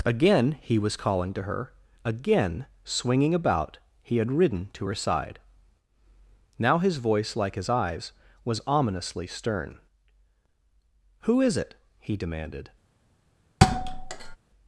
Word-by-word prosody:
Again 150 Hz, -, +5 dB
he 115 Hz, -3 st, +1 dB
was 105 Hz, 0 st, -1 dB
calling 95 Hz, -2 st, -1 dB
to 95 Hz, -, -5 dB
her, 120 Hz, +6 st, -6 dB, 0.3 s
again, 115 Hz, -, +1 dB, 0.2 s
swinging 140 Hz, +7 st, +2 dB
about, 175 Hz, -, 0 dB, 0.2 s
he 120 Hz, -, -1 dB
had 115 Hz, +2 st, +1 dB
ridden 135 Hz, -, +2 dB
to -, -, -8 dB
her 100 Hz, -, -3 dB
side. 100 Hz, -, -2 dB, 1.2 s
Now 125 Hz, +9 st, +5 dB
his 190 Hz, -1 st, +2 dB
voice 110 Hz, -4 st, 0 dB
like 100 Hz, -3 st, -2 dB
his 95 Hz, +3 st, -5 dB
eyes, 125 Hz, +1 st, -1 dB, 0.3 s
was 115 Hz, -3 st, -2 dB
ominously 125 Hz, -11 st, 0 dB
stern. -, -, -5 dB, 1.4 s
"Who 245 Hz, +4 st, +4 dB
is 255 Hz, -4 st, +3 dB
it?" -, -, -6 dB, 0.2 s
he 105 Hz, -, -5 dB
demanded. 80 Hz, -6 st, -8 dB
115 Hz, 120 wpm, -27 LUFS, 100-145 Hz, 1.4 s, Again